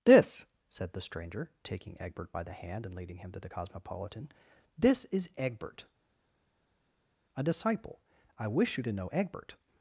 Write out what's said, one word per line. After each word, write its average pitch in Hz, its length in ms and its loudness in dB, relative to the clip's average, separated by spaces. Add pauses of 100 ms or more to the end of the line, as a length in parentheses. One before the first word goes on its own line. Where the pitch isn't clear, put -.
"This," - 420 10 (200)
said - 260 -6
the 92 80 -6
stranger, 85 500 -8 (120)
taking - 380 -10
Egbert 87 320 -10
by 85 140 -4
the 85 80 -10
hand 92 320 -8
and 92 100 -10
leading 90 220 -10
him 92 160 -12
to 92 60 -10
the 90 100 -12
cosmopolitan, 92 800 -10 (480)
"this 247 300 4
is 185 320 -4
Egbert, - 480 -6 (1500)
a 135 60 -4
disciple. - 580 -2 (380)
I 110 80 -4
wish 135 320 2
you 127 60 -2
to 110 100 0
know 92 140 -4
Egbert. - 500 -4 (240)